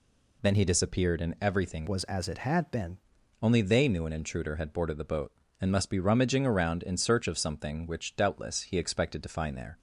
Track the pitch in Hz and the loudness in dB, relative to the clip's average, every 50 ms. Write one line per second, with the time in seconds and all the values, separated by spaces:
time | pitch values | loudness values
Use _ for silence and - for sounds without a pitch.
0 | _ _ _ _ _ _ _ _ - 101 95 104 98 85 87 - 95 - - 95 | _ _ _ _ _ _ _ _ 0 2 4 4 4 4 4 2 2 2 2 2
1 | 90 87 85 80 85 85 - - 104 104 90 101 90 - - 80 78 80 98 92 | 4 4 4 2 0 -2 -2 0 0 2 2 2 0 0 -4 -6 -4 -2 -2 -4
2 | - - 98 - - 92 85 - - 127 160 180 156 _ - 120 87 85 92 - | -2 -2 -4 -4 -2 -4 -6 -4 -2 0 0 0 0 _ -4 -4 -4 -6 -8 -14
3 | _ _ _ _ _ _ _ _ - 110 120 117 104 92 113 127 147 139 98 82 | _ _ _ _ _ _ _ _ 2 4 4 4 4 4 4 4 6 4 2 0
4 | 80 80 78 80 76 - - 87 80 78 76 80 82 76 - 87 85 80 78 73 | 0 -2 -4 -4 -6 -4 -4 -4 -4 -2 -4 -4 -4 -4 -2 -2 -2 -2 -2 -6
5 | 76 - 78 76 69 - _ _ _ _ _ _ 95 92 98 98 - - 104 95 | -4 -4 -2 -4 -4 -6 _ _ _ _ _ _ -2 0 2 0 0 0 -2 0
6 | 87 101 110 123 131 123 131 131 139 131 110 92 85 82 82 85 - - 90 85 | 2 4 4 4 4 2 2 0 2 2 2 2 2 2 0 -2 -4 -4 -4 -2
7 | - - 117 117 - 101 82 - - 80 76 - - 76 73 80 82 82 82 76 | 2 2 2 2 2 -4 -4 -4 -4 -4 -4 -4 -6 -6 -6 -6 -6 -6 -8 -8
8 | - - _ - 104 98 - - 55 - - - - - 98 87 82 - - - | -8 -10 _ 0 0 0 0 -4 -10 -8 -8 -8 -6 -2 -2 -2 -2 -2 -2 -2
9 | 85 - - 76 - - - 82 80 76 67 64 60 57 - _ | -4 -2 -4 -10 -10 -8 -6 -4 -4 -4 -6 -8 -12 -14 -16 _